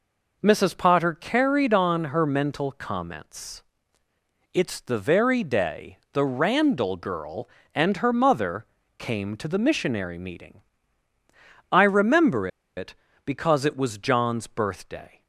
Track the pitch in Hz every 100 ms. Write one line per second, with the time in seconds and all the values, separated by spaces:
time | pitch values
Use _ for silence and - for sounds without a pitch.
0 | _ _ _ _ 196 214 185 - 180 175
1 | 170 156 - 233 269 285 277 208 180 165
2 | 156 160 156 139 143 - 139 - - 95
3 | 85 78 - - - - _ _ _ _
4 | _ _ _ _ _ - 180 - - 117
5 | 98 180 247 254 170 117 85 73 80 92
6 | _ 143 143 127 175 269 302 165 98 92
7 | 101 85 76 87 - _ _ 135 170 185
8 | 240 240 262 175 92 92 - _ _ _
9 | - 107 98 107 156 190 247 311 160 110
10 | 90 87 92 85 85 95 _ _ _ _
11 | _ _ _ _ - - _ 170 202 196
12 | 208 320 302 123 92 _ _ - 95 -
13 | _ _ - 131 165 147 147 131 135 107
14 | - 123 120 117 - - 104 95 - 80
15 | - _